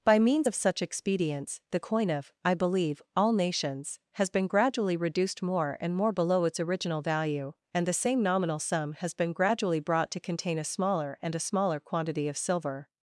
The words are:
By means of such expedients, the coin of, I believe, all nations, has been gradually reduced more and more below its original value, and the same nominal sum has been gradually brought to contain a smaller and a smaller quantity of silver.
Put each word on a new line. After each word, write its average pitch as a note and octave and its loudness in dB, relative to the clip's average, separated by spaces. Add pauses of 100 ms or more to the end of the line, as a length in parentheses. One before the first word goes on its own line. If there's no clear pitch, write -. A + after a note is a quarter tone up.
By G#3+ 6
means C4 4
of A3 2
such - 0
expedients, E3 -2 (120)
the F3+ 0
coin A3 0
of, D3 -4 (100)
I F3+ 2
believe, F3+ 0 (140)
all G#3+ 4
nations, E3 -2 (140)
has G3 0
been F#3+ 0
gradually G3+ 2
reduced E3+ 0
more F3+ 0
and F3 -2
more G#3 2
below F3+ 2
its E3 0
original E3+ -2
value, D3+ -2 (200)
and F3 2
the F3 0
same B3 0
nominal F3+ 0
sum D#3 -2
has E3 -6
been E3+ -2
gradually F#3 0
brought E3 0
to E3+ -8
contain E3+ -4
a D#3 -4
smaller E3+ -2
and E3 -4
a E3 -4
smaller F#3 0
quantity D#3+ -2
of C#3+ -4
silver. D3 -4 (200)